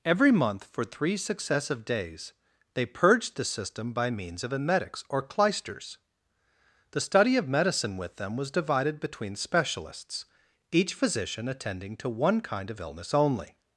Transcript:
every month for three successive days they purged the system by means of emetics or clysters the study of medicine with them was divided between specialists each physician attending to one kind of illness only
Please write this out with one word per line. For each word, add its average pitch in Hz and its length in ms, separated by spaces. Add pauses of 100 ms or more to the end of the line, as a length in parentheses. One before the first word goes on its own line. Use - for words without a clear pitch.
every 202 280
month 117 320
for - 200
three 160 320
successive 143 720
days 90 480 (400)
they 123 140
purged 220 500
the 127 80
system 110 480
by 120 160
means 90 340
of 123 80
emetics 143 580
or 135 100
clysters - 800 (920)
the 147 80
study 214 360
of 190 120
medicine 135 500
with 87 200
them 101 180
was 139 160
divided 151 480
between 104 360
specialists - 920 (460)
each 185 220
physician 117 540
attending 104 500
to 127 120
one 165 320
kind 98 280
of 110 100
illness 80 320
only 139 460 (200)